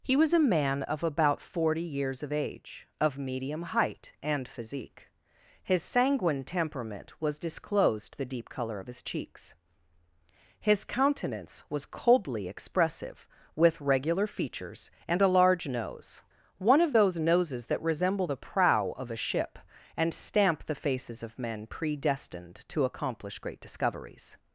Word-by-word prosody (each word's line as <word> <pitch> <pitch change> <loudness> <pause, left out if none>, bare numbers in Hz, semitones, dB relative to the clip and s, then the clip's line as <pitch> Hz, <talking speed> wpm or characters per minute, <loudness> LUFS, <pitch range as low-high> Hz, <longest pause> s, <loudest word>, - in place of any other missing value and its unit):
He 260 - +2
was 315 +3 +5
a 340 - +6
man 150 - +2
of 155 +3 -5
about 150 -2 +2
forty 160 -2 -1
years 140 -4 -3
of 150 0 -5
age, 150 0 -6
of 150 -3 +1
medium 135 +4 -5
height 220 +7 -2
and 145 -3 -2
physique. 120 +1 -8 0.5
His 185 -2 +1
sanguine 245 - +3
temperament 140 - -4
was 150 -1 0
disclosed 165 - +1
the 135 -2 -6
deep 120 -2 -7
color 115 -5 -6
of 95 - -13
his 125 0 -4
cheeks. - - -1 1.0
His 210 -1 +4
countenance 235 - 0
was 145 -1 -2
coldly 140 - +2
expressive, 165 - +1 0.3
with 165 -1 +4
regular 145 +8 +1
features, 210 - -4 0.2
and 175 +3 0
a 195 - +6
large 185 -3 +4
nose, 120 -3 -3 0.3
one 245 - +5
of 340 -6 +2
those 200 -7 +4
noses 160 -7 +2
that - - -2
resemble 180 +4 0
the 140 -5 -4
prow - - +2
of - - -8
a - - -5
ship, - - -2 0.4
and 165 0 +1
stamp 195 -7 +4
the 155 - -4
faces 130 -5 0
of 115 +2 -12
men 110 -3 -6
predestined 140 - -3
to 145 - 0
accomplish 125 -6 -5
great - - -9
discoveries. - - -1
150 Hz, 145 wpm, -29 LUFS, 130-180 Hz, 1.0 s, a